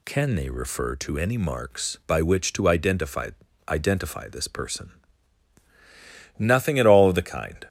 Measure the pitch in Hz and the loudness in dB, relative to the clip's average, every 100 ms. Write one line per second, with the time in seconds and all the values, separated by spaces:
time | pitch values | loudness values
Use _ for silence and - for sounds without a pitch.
0 | - 139 143 95 65 62 62 - 62 67 | -4 -4 -2 -2 -4 -8 -8 -6 -6 -6
1 | - 73 90 120 85 64 58 - - - | -6 -4 -4 -2 -4 -6 -10 -10 -10 -10
2 | - 80 80 92 - - 95 85 95 92 | -2 0 2 0 0 0 2 2 2 -2
3 | 78 - 62 - _ _ - 78 76 98 | -4 -8 -10 -14 _ _ -6 -2 0 -2
4 | - - 57 - - - 62 - - _ | -4 -10 -14 -10 -10 -8 -10 -10 -14 _
5 | _ _ _ _ _ _ _ _ _ - | _ _ _ _ _ _ _ _ _ -20
6 | - - - - 110 127 - 139 110 101 | -20 -20 -20 -4 2 2 2 4 8 10
7 | 98 90 - 65 50 - - | 8 4 -4 -10 -12 -16 -18